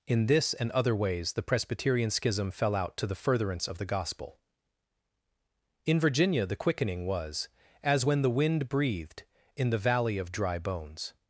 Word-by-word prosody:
In 115 -2 +3
this 145 +4 +4
and 115 -3 -3
other 125 -3 +2
ways 90 -5 -1
the - - -3
Presbyterian 125 -4 0
schism 105 -3 0
fell 105 +1 0
out 90 -3 -3
to - - -2
the 95 - -4
furtherance 100 -7 0
of 90 - -9
the - - -5
gospel. - - -5 1.5
In 160 +1 +4
Virginia 160 +4 +3
the - - -4
quickening 90 - -1
was 85 -6 -3 0.4
as 140 -2 +3
when 145 0 +3
the 130 - +4
wind 145 +2 +1
breathed 115 - -2 0.3
in 125 -2 0
the 115 -4 -1
valley 120 -4 +2
of 90 -2 -6
dry 95 -4 -2
bones. 80 -3 -7
115 Hz, 170 wpm, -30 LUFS, 95-135 Hz, 1.5 s, this